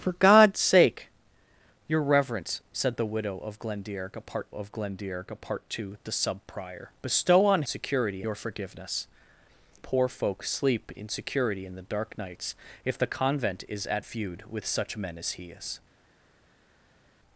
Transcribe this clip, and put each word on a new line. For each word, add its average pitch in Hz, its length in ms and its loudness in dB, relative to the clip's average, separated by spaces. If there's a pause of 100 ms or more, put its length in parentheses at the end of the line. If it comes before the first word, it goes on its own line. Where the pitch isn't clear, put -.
"For 180 120 0
God's 208 460 10
sake! - 520 6 (760)
your 156 140 2
reverence," 139 720 2
said 123 260 -2
the 117 80 0
widow 107 320 -2
of 104 220 -8
Glendearg 101 560 -6
apart - 360 -8
of 98 220 -10
Glendearg 98 580 -6
apart - 400 -8
to 104 320 -8
the 110 100 -8
Sub 101 340 -4
Prior, 92 440 -12 (100)
"bestow 180 460 4
on 190 180 4
security 113 560 -2
your 107 140 -4
forgiveness - 720 -8 (680)
poor 127 320 0
folk 107 360 -2
sleep - 500 -2
in 107 160 -12
security 104 560 -4
in 92 120 -10
the 92 60 -12
dark 107 360 -6
nights, 92 360 -10 (300)
if 127 140 -2
the 123 80 2
convent 131 640 -2
is 101 160 -6
at 104 200 -4
feud 98 440 -6
with 107 180 -8
such - 320 -4
men 87 220 -8
as - 140 -6
he 87 180 -12
is?" - 280 -12 (1600)